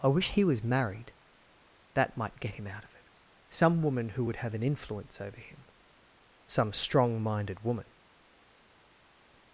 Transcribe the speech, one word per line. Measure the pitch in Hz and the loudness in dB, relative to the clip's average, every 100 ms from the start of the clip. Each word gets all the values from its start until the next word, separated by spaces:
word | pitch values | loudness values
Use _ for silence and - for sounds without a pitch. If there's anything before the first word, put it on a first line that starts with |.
I | 139 | 4
wish | 147 - | 2 2
he | - | 2
was | 190 120 | 4 2
married, | 113 127 113 104 117 - - _ _ _ - - _ | 2 0 0 -4 -14 -20 -20 _ _ _ -20 -20 _
that | 135 127 - | 0 0 0
might | 107 - | -6 -4
get | 110 | -8
him | - | -8
out | 101 101 | -10 -12
of | - | -16
it. | - - - _ - _ | -20 -20 -20 _ -20 _
Some | - 170 170 | 2 4 4
woman | 156 127 113 | 0 0 -4
who | 113 | -2
would | 120 113 | -4 -2
have | 117 | -6
an | 110 | -2
influence | 123 147 - 104 - - | -2 -2 -6 -10 -10 -12
over | 101 107 | -12 -12
him, | - - - _ _ - _ _ _ _ - | -20 -20 -20 _ _ -20 _ _ _ _ -4
some | - 107 | 0 0
strong | - - 143 120 113 | 2 4 4 4 0
minded | 110 104 101 92 | 0 -2 -2 -4
woman. | 113 120 - _ _ _ _ _ _ _ _ _ _ _ _ _ _ - _ | -4 -4 -6 _ _ _ _ _ _ _ _ _ _ _ _ _ _ -20 _